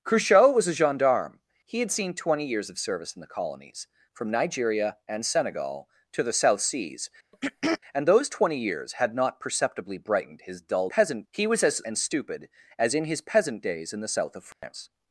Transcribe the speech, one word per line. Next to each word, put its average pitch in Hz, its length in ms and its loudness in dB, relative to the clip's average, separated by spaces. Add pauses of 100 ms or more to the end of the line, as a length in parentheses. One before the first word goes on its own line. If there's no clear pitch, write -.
Cruchot 226 520 6
was 202 120 4
a 175 60 -2
gendarme. 135 640 2 (240)
He - 160 -6
had 240 120 -2
seen 185 240 -4
twenty 151 300 -2
years 107 260 -4
of 90 80 -10
service 85 360 -6
in 87 60 -16
the 78 60 -16
colonies, 71 600 -10 (260)
from 110 180 -6
Nigeria 113 680 -2 (100)
and 110 160 -6
Senegal 80 640 -4 (220)
to 156 120 -4
the 117 100 -2
South 113 260 4
Seas, 82 520 -6 (800)
and 147 140 0
those 240 220 6
twenty 165 300 0
years 82 340 -4
had 117 200 0
not 127 280 0
perceptibly 98 580 -4
brightened 82 460 -2
his 90 160 -10
dull 95 300 -2
peasant. 139 460 0
He 208 160 -2
was 220 160 2
as 147 240 0
and 110 160 -6
stupid 80 540 -4 (260)
as 117 160 2
in 156 120 0
his 156 180 -4
peasant 151 400 0
days 82 320 -4
in 107 60 -6
the 110 80 -8
south 78 260 -2
of 92 100 -16
France. - 460 -18 (200)